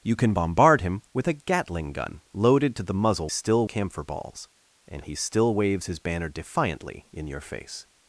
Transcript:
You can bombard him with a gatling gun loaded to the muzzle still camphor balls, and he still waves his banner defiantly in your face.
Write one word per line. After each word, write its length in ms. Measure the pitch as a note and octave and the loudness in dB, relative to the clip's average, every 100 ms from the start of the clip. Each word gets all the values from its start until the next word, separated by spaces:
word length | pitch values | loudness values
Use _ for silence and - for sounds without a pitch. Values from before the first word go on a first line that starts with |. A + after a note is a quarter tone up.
You 120 | A2 | -2
can 180 | A2+ A2+ | 2 2
bombard 480 | F#2 E2+ E2+ D3+ D#3 | 2 2 6 8 6
him 220 | F2+ G2 _ | 2 -4 _
with 140 | B2+ D3 | -4 -2
a 60 | |
gatling 580 | D3+ - F3+ - E2+ D2+ | -4 -2 -2 -2 -6 -4
gun 300 | C#2 G1+ - _ | -6 -8 -10 _
loaded 420 | F#2+ A2+ C#3 C#3+ A#2 | 2 6 6 4 -2
to 60 | |
the 100 | F2+ | -4
muzzle 360 | F#2+ A2 G2+ D#2+ | 0 2 0 -2
still 400 | - - A2+ A2 | -4 2 2 2
camphor 360 | G#2+ F#2+ - | -2 -4 -6
balls, 440 | D2 D2 - - - _ _ _ - | -8 -10 -10 -16 -20 _ _ _ -16
and 180 | C#2+ | -14
he 100 | D2+ | -10
still 400 | D2 - A2 A#2 | -8 -2 2 2
waves 320 | G#2 G2+ G2 F#2 | 4 2 0 -4
his 120 | E2+ | -6
banner 300 | F2 E2+ E2 | -4 -4 -4
defiantly 800 | D#2+ - - B2 D2 C#2+ - _ | -8 -6 -2 -2 -4 -10 -14 _
in 140 | - D2+ | -12 -10
your 140 | C#2 | -10
face. 460 | - - - - - _ | -10 -12 -12 -16 -18 _